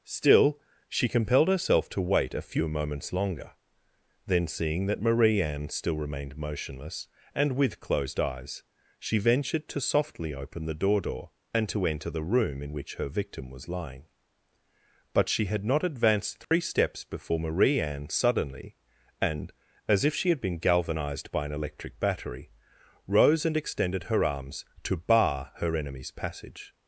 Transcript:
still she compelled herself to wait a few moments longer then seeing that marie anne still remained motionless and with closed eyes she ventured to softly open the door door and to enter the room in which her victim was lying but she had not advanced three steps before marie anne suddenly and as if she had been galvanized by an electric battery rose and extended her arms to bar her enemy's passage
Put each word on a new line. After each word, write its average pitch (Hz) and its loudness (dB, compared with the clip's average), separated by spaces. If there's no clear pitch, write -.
still 131 6
she - 0
compelled 123 4
herself 139 2
to - -2
wait 87 2
a - -2
few - -2
moments 76 -2
longer 92 -2
then 87 2
seeing 82 0
that 101 -2
marie 113 4
anne 73 -2
still - -2
remained 71 -6
motionless 73 -8
and 139 0
with 131 0
closed 71 0
eyes 67 -4
she - -2
ventured 127 0
to - -4
softly 85 -2
open 69 -6
the 80 -2
door 95 2
door 69 -6
and 110 0
to 98 0
enter 78 -2
the 78 -2
room 82 0
in 73 -6
which 73 -6
her 73 -4
victim 69 -6
was 65 -14
lying 78 -8
but 101 4
she 107 0
had 98 -2
not 135 2
advanced 117 0
three 170 -6
steps - 0
before - -4
marie 92 2
anne 73 -4
suddenly 90 -2
and 80 -2
as 104 4
if 151 2
she - -2
had 160 2
been 90 -2
galvanized 80 0
by 76 0
an 73 -4
electric 73 -6
battery 71 -4
rose 127 4
and 156 2
extended 92 -2
her 107 2
arms 69 -4
to 92 0
bar 78 2
her 82 0
enemy's 69 -4
passage - -10